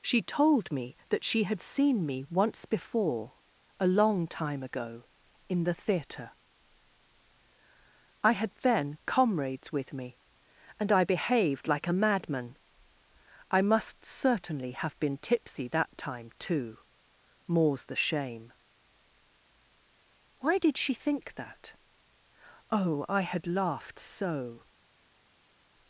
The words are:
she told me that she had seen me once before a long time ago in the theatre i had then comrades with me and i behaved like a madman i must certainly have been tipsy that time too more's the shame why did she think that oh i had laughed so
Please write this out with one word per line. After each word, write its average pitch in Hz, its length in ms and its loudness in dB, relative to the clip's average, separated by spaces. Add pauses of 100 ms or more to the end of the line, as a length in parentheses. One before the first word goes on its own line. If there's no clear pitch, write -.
she 233 200 2
told 285 500 4
me 127 240 -4 (140)
that - 140 0
she 226 200 2
had 185 180 -2
seen 269 440 2
me 135 240 -4
once 196 360 0
before 165 680 -2 (460)
a 190 80 2
long 190 400 4
time 147 360 -4
ago 120 420 -8 (420)
in 175 160 0
the 175 120 0
theatre 147 560 -4 (1900)
i 214 80 8
had 208 200 -2 (100)
then 151 440 2
comrades 160 680 0
with 139 220 -4
me 127 260 -10 (600)
and 202 120 0
i 190 120 6
behaved 180 640 0
like 147 200 0
a 175 120 0
madman 151 580 -2 (920)
i 190 100 4
must 214 420 0
certainly 156 680 0
have - 280 -6
been 143 200 0
tipsy - 480 -2
that - 320 -2
time 120 400 -8
too 123 400 -2 (680)
more's 160 400 2
the 131 100 -10
shame 117 580 -4 (1900)
why 320 180 2
did 311 220 4
she - 160 0
think - 400 -4
that - 400 -14 (960)
oh 175 360 0
i 196 140 0
had 175 240 -6
laughed 175 540 -4
so 135 640 -2 (1300)